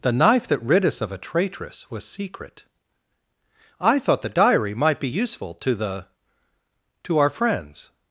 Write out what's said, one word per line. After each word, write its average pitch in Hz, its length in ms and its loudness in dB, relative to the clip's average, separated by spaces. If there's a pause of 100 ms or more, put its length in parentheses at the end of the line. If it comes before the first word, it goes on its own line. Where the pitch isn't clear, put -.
"The 131 100 0
knife 185 360 4
that 147 160 0
rid 170 220 2
us - 160 -2
of 95 100 -4
a 95 60 -8
traitress - 720 -6
was 107 140 -8
secret. - 600 -10 (1160)
I 233 180 4
thought - 240 2
the 113 60 -4
diary 143 460 2
might 147 240 0
be 135 100 -4
useful 123 480 -6
to 127 200 -2
the 95 320 -4 (960)
to 160 140 0
our 143 120 4
friends." 98 600 -4 (200)